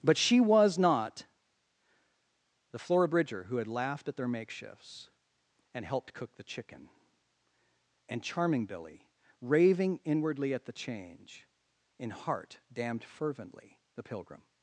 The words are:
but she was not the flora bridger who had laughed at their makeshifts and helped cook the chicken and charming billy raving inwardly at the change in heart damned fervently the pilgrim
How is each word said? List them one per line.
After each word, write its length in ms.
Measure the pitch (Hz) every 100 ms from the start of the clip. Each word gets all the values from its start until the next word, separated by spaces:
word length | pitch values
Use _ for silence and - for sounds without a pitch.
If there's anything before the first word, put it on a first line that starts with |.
but 140 | 143 156
she 220 | - 240
was 380 | 220 220 208 175
not 480 | 180 135 110 - - _ _ _ _ _ _ _ _ _ _ _ _ _ _
the 80 | 117
flora 280 | - 180 175
bridger 360 | 170 156 101
who 140 | 92 123
had 100 | 107
laughed 400 | 117 131 143 -
at 80 |
their 120 | 139 123
makeshifts 840 | 120 113 - 110 - - - - _ _ _ _ _ _
and 120 | 123
helped 280 | 92 131 -
cook 220 | - 123
the 80 | -
chicken 460 | - - - - - _ _ _ _ _ _ _ _ _ _ _ -
and 140 | 117
charming 420 | - - 170 139
billy 440 | 104 92 80 78 _ _ _ _
raving 600 | 123 151 180 185 190 175
inwardly 500 | - 156 156 143 139
at 120 | 131
the 80 | -
change 760 | - - 113 87 85 98 - _ _ _ _ _ _
in 100 | 120
heart 500 | 104 - 117 - - _
damned 320 | 120 120 117
fervently 760 | - - 151 135 90 - 104 _ _
the 80 | -
pilgrim 420 | - 107 85 60 _ _